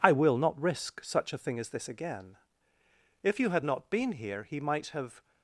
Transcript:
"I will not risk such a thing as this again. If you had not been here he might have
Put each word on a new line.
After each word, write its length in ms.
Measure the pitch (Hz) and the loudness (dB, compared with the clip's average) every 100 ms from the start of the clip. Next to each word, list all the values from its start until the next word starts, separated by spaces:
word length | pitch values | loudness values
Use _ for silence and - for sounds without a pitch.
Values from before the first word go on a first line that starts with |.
"I 100 | 196 | 8
will 240 | 139 156 123 | 8 6 4
not 220 | 156 151 | 0 0
risk 440 | 170 143 - - | -4 -4 -8 -12
such 280 | - - - | -2 -2 -2
a 60 | - | -8
thing 220 | - 120 | -6 -6
as 100 | 113 | -8
this 180 | 120 - | -8 -10
again. 500 | 113 165 107 92 92 _ _ _ _ _ _ _ _ | -10 -8 -10 -14 -20 _ _ _ _ _ _ _ _
If 180 | 196 202 | -4 0
you 120 | 240 | 0
had 120 | 170 | 0
not 280 | 147 131 _ | 0 -2 _
been 240 | 214 254 | -2 -2
here 300 | 147 107 101 | -4 -6 -6
he 160 | 107 143 | -6 -6
might 280 | 147 151 - | -2 -2 -4
have 340 | 156 127 - _ _ | -8 -8 -12 _ _